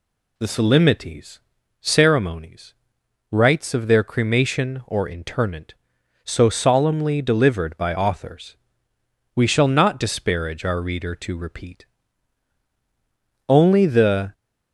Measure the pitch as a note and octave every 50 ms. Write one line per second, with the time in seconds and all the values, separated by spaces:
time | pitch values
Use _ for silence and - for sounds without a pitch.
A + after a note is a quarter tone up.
0 | _ _ _ _ _ _ _ _ A2+ - - - A2+ A2 B2 D#3 E3+ D3 A2+ -
1 | - E2 D#2 D2 - - - _ _ _ _ _ _ _ _ _ _ - - -
2 | D#3 D#3+ D#3 C3+ G2+ E2+ E2 E2 D#2+ E2+ - - - - _ _ _ _ _ _
3 | _ _ _ _ _ _ G#2+ G#2+ A2+ B2+ D#3 D#3+ - - - B2 A2+ A2 A2+ A2
4 | G#2 - - B2+ A2+ A2 A2+ B2 C3+ - - - C3 C3 C3 C3 B2 - - G#2
5 | G2 - E2+ E2+ E2+ - - - A#2 G2+ E2+ D#2 D#2 - - _ _ _ _ _
6 | _ _ _ _ _ - - - A#2+ A2+ - - - C3 B2 C3 D3 D#3 D#3 D#3
7 | D3+ D3+ D3 C#3+ C#3 B2 A2+ A2 B2 C#3 A#2+ G2 E2 D#2+ D#2+ - F2+ F2 F2 F#2
8 | F#2+ G2+ F#2+ - - - - - - - _ _ _ _ _ _ _ _ _ _
9 | _ _ _ _ _ _ _ B2 A#2+ A2+ - - C#3+ C3+ C3+ C#3+ F3+ G#3 C3 C3
10 | A#2+ G#2+ - - _ - F2+ E2+ E2 D#2+ D#2+ D#2+ - F#2 F2+ F2 F2 F2 F2+ F2
11 | F2 F2 F2 _ - - F#2 E2+ E2+ E2 _ - G2+ F2+ F2 _ - _ _ _
12 | _ _ _ _ _ _ _ _ _ _ _ _ _ _ _ _ _ _ _ _
13 | _ _ _ _ _ _ _ _ _ - C3+ D3 E3 F3+ F#3+ G3+ G3+ E3 A#2+ A#2
14 | A2 G#2 G2 G2 G2 G2 _ _ _ _ _ _ _ _